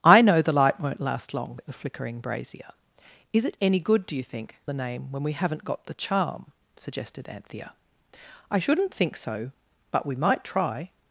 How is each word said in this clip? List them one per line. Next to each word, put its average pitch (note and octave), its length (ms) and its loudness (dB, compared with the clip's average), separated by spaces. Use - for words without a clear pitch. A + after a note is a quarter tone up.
"I F#3+ 180 10
know F#3 200 6
the D#3 100 2
light C#3 280 4
won't C#3+ 220 -4
last B2+ 320 -6
long," B2 260 -8
at - 100 -16
the C3+ 80 -12
flickering A#2+ 460 -10
brazier. A#2+ 500 -8
"Is A3+ 140 2
it - 160 -4
any F#3+ 180 4
good, F#3 260 2
do D3+ 100 -6
you C3 80 -4
think, - 440 -12
the C#3+ 60 -4
name C3 380 -6
when C#3 120 -6
we D3+ 100 0
haven't D#3 300 -2
got - 220 -6
the - 80 -12
charm?" - 580 -4
suggested - 520 -10
Anthea. - 460 -14
"I G3 100 2
shouldn't E4+ 340 2
think - 220 0
so. A2+ 360 -6
But - 140 0
we C3+ 100 -2
might D#3+ 280 2
try." D#3+ 480 -4